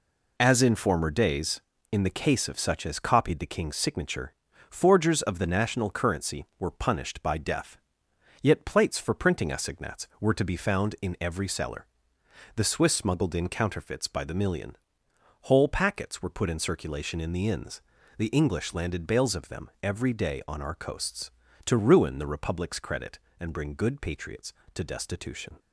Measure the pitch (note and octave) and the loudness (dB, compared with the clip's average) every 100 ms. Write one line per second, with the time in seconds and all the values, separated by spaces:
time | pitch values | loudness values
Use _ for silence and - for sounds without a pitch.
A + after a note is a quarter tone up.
0 | _ _ _ _ B2 B2+ B2+ A2 G#2 F2 | _ _ _ _ 6 8 6 6 4 4
1 | D#2+ D2+ G#2 C#2+ D#2+ - _ _ _ G#2 | 2 2 2 2 -2 -6 _ _ _ 0
2 | F#2 - D#3 C3 - - - E2 E2 C#2+ | 0 0 0 0 0 -4 -2 -2 -4 -6
3 | - A#2+ - D#2 - - D#2+ - - - | 2 2 2 -6 -4 -4 -4 -2 -4 -4
4 | D2+ - B1+ _ _ _ - - F3 F#3+ | -6 -8 -10 _ _ _ -20 2 6 8
5 | D#3+ D#3 - F2+ F2 F#2 A2+ - G#2+ - | 6 2 0 0 0 2 2 0 -4 0
6 | A#2+ D2+ - D2 - _ F2 _ - F2 | 0 0 -4 -8 -12 _ -6 _ -2 -2
7 | - - D#2+ D#2 D2 D2+ - - _ _ | -4 -4 -2 -2 -2 -6 -8 -20 _ _
8 | _ _ _ - C3+ D3+ - G#3 A3 - | _ _ _ -2 4 4 4 2 4 0
9 | - A2 F3+ F3 E2 C2+ - D#2 - - | -4 2 2 2 -2 -2 -6 -8 -12 -12
10 | - _ G#2 G#2+ F#2 F2 - F#2+ G#2 - | -16 _ 0 0 0 0 0 2 0 -2
11 | F#2+ F2 F2 E2+ G2 - B1 G#1+ - _ | -6 -4 -4 -4 -6 -4 -6 -8 -16 _
12 | _ _ _ - - - G#2 - E3 - | _ _ _ -20 -10 -2 -2 2 2 2
13 | G2+ F2+ F#2 E2+ F2 - A2 E2+ - C#2 | 0 0 0 0 -4 -2 -2 -2 -10 -8
14 | - - C#2+ E2+ G2+ D#2+ G1+ - _ _ | -6 -6 -4 -2 0 -2 -8 -16 _ _
15 | _ _ _ _ - C3+ C#3+ - G3 - | _ _ _ _ 4 4 6 2 0 -2
16 | D#3+ - F2+ - F#2 D#2+ - E2+ D#2 D2 | -10 -8 -8 -2 -2 -2 -4 -4 -6 -6
17 | - E2+ D#2+ F2+ G#2 D#2+ - - _ _ | -4 -4 -2 0 0 -2 -6 -16 _ _
18 | _ - A2 C#3 D#3 F2 - F2 F2 F2 | _ -4 0 2 2 0 -4 -4 -4 -4
19 | E2 A2+ C3 F#2+ - - - _ G2+ G2+ | 0 0 2 -2 -6 -14 -14 _ -6 -2
20 | B2+ A2 F2 C2+ - D2+ C#2+ E2 - - | -2 0 -2 -4 -6 -6 -6 -8 -10 -8
21 | - - - _ _ _ - A#2+ G#2+ F3+ | -8 -8 -14 _ _ _ 0 2 8 8
22 | D#2+ C2 D2 D2 - E2+ E2+ - - C2 | 6 -2 -4 -4 -4 -4 -4 -8 -6 -6
23 | A#1+ - _ _ E2+ D#2 D2 C#2+ G#2+ C#3 | -6 -14 _ _ -8 -6 -8 -2 -2 -2
24 | F2+ D2 - - - _ - - E2+ B1 | -6 -8 -10 -12 -14 _ -14 -8 -6 -8
25 | - F2 - - - D#2 _ | -8 -8 -8 -10 -12 -16 _